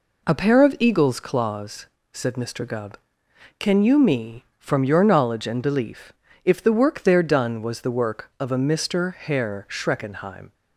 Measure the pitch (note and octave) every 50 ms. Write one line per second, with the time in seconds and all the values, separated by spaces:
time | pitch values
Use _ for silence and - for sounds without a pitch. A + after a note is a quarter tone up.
0 | _ _ _ _ _ - D#3+ - F3+ G#3+ A#3 C4 C#4+ C#4+ C#4 - A#3 A#3+ G#3 F3+
1 | D3 C3+ A#2 - - - - B2 A#2 A2 G#2 G#2 G#2 G#2 - - - _ _ _
2 | _ _ _ - - B2+ A#2+ B2+ B2 - - - - A#2+ A#2 G#2+ G#2 G2+ - _
3 | _ _ _ _ _ _ _ _ - - _ _ - G#3 G3 G3+ G3+ A#3 C#4 D4
4 | C#4 G3+ C#3 A#2+ A2+ A2+ A2+ A2+ _ _ _ _ _ - D3 C#3 C3+ C3 D3+ E3+
5 | G3 A3 F#3+ D3+ B2+ A#2 A#2 A2+ - A2 A2+ B2 A#2 C#3+ C#3+ C#3 A2+ - - -
6 | - - _ _ _ _ _ _ _ F#3 F3 - _ A3+ A3 A3 C4 D4+ - -
7 | _ G3 F3+ F3+ E3+ D3 D3+ C#3 A#2+ A#2 A#2 A2 G#2+ A#2 A#2 - - C3 A#2+ B2
8 | A#2+ A2 G#2+ - - _ _ _ C#3 A#2+ C3 B2+ C3 C#3+ D#3 D#3 - - - F3
9 | F3 F#3 F3+ - - - D3 C3+ A#2+ G#2+ G2+ G2+ - _ - - - E3+ C3+ -
10 | - G#2 G2 - - G2 F#2 F#2 G2 G2 _ _ _ _ _